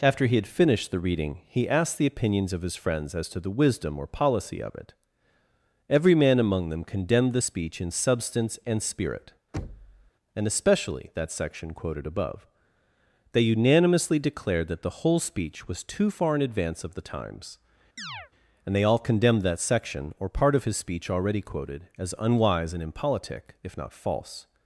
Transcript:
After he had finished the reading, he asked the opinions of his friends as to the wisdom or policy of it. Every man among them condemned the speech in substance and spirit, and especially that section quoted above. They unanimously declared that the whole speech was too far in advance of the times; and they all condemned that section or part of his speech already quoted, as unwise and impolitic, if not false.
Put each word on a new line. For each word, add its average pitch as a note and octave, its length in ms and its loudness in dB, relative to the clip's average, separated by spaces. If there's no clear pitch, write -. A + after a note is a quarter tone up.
After C#3 220 4
he A#2+ 100 4
had G#2+ 120 2
finished D3+ 420 2
the F#2+ 100 -2
reading, D#2 460 -2
he - 240 -2
asked D#3 300 0
the D3 80 4
opinions G2+ 460 0
of F2 100 -4
his F2 120 -4
friends D#2 380 -4
as E2 160 -4
to - 100 -8
the F2+ 120 -4
wisdom G#2 480 0
or C#2+ 80 -8
policy - 540 -2
of G#1+ 120 -10
it. - 220 -18
Every E3 240 6
man C3+ 240 6
among F#2+ 300 2
them D#2+ 140 -6
condemned A2+ 500 0
the B2 80 2
speech E2+ 420 -2
in F2 100 -4
substance A#2 760 -2
and A2 160 -2
spirit, - 520 -6
and G#2 100 -4
especially - 680 0
that D#2+ 160 -4
section D#2+ 420 -8
quoted D2+ 320 -6
above. D#2 440 -6
They A2+ 220 4
unanimously D#3+ 680 4
declared F#2+ 480 -2
that E2 160 -6
the - 220 -6
whole E3 160 4
speech - 480 -6
was F2 160 -8
too G#3 260 -2
far D#3+ 240 -2
in C#3+ 80 2
advance G2 400 -2
of E2 120 -10
the E2 60 -8
times; - 580 -12
and G2 100 -2
they G2+ 80 4
all A2 160 4
condemned A2+ 440 4
that F2 180 -2
section D#2 580 -2
or F#2+ 100 -4
part C#3+ 260 2
of C3+ 100 0
his G#2+ 100 -2
speech - 340 -6
already G2+ 320 -2
quoted, D2 460 -10
as F2+ 220 -8
unwise G#2 540 2
and E2+ 100 -6
impolitic, F2+ 800 -6
if - 140 -12
not - 160 -10
false. - 540 -8